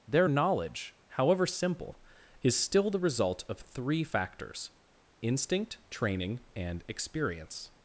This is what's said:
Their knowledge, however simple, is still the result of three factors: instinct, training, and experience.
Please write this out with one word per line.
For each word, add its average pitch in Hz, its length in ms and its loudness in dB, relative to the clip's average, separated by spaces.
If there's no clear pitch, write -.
Their 156 200 6
knowledge, 143 680 0
however 175 360 4
simple, - 560 -4
is 123 160 4
still 196 320 2
the 196 100 0
result 113 500 2
of - 100 -6
three 151 460 -2
factors: - 680 -6
instinct, 135 560 -2
training, 98 540 -2
and 87 360 -6
experience. 92 840 -8